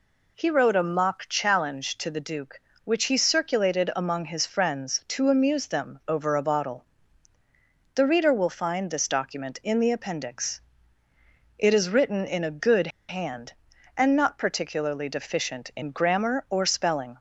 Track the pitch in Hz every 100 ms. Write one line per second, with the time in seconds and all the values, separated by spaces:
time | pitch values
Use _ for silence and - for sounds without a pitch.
0 | _ _ _ - 330 294 240 196 175 175
1 | 185 185 - - 208 190 151 135 135 -
2 | 170 151 147 156 135 - _ _ - 226
3 | - 262 - 320 311 233 196 180 180 -
4 | 180 170 160 165 - - 175 139 131 -
5 | - - 269 269 269 294 - 156 135 135
6 | - 156 151 147 143 147 139 120 _ _
7 | _ _ _ _ _ _ _ _ _ -
8 | 269 339 311 240 180 - 170 180 190 151
9 | - 139 131 139 135 - 208 226 233 233
10 | 196 165 127 123 - - _ _ _ _
11 | _ _ _ _ _ - 208 214 180 226
12 | 285 202 190 175 165 151 226 220 165 -
13 | - 185 165 123 120 _ _ _ - -
14 | 269 277 294 - 202 - 160 156 151 143
15 | 143 143 - 165 - 127 - - 147 139
16 | 170 185 226 262 - 190 185 - 175 151
17 | 123 120